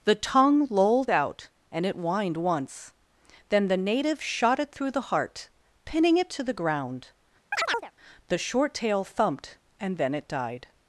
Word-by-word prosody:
The 210 Hz, 0 st, +5 dB
tongue 275 Hz, +6 st, +5 dB
lolled 220 Hz, +6 st, +4 dB
out -, -, 0 dB, 0.2 s
and 165 Hz, +3 st, -2 dB
it 195 Hz, -2 st, -2 dB
whined 175 Hz, 0 st, -2 dB
once. 165 Hz, -5 st, -3 dB, 0.6 s
Then 205 Hz, -1 st, +4 dB
the 190 Hz, -1 st, +2 dB
native 265 Hz, +11 st, 0 dB
shot 245 Hz, +3 st, +2 dB
it 295 Hz, -1 st, -3 dB
through 275 Hz, -1 st, -4 dB
the 270 Hz, -2 st, -4 dB
heart, -, -, -3 dB, 0.3 s
pinning 330 Hz, +2 st, +4 dB
it 365 Hz, 0 st, +1 dB
to 285 Hz, -, -5 dB
the 255 Hz, -2 st, -4 dB
ground. 140 Hz, -7 st, -3 dB, 1.2 s
The 180 Hz, -1 st, 0 dB
short 270 Hz, -, 0 dB
tail 205 Hz, -4 st, 0 dB
thumped 195 Hz, -, -2 dB, 0.2 s
and 190 Hz, -2 st, -4 dB
then 145 Hz, -2 st, -1 dB
it 150 Hz, -, -7 dB
died. 125 Hz, -3 st, -6 dB
205 Hz, 160 wpm, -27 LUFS, 170-270 Hz, 1.2 s, The